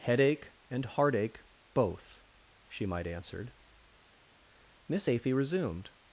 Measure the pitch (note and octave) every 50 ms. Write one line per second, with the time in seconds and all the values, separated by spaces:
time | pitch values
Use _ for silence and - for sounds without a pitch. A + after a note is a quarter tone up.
0 | - - A#2+ A#2+ C#3 C#3 D3+ D3 - - - - - - B2+ B2+ C3+ A2+ - -
1 | C#3+ C#3+ B2+ G#2 G#2+ A2+ - - - - - - - - - C#3 A#2 F#2 E2 -
2 | - - - - - - - - - - - - - - - - A2 G2 F2 F2
3 | F2 - F#2+ F2 E2+ - - F2+ G#2 B2 - - - - - - - - - -
4 | - - - - - - - - - - - - - - - - - - D3+ -
5 | - D3 A#2+ A#2 - C3 C3 C3+ C#3 C#3+ E3+ F#3+ E3+ G2+ E2 F2 G2 - - -
6 | - -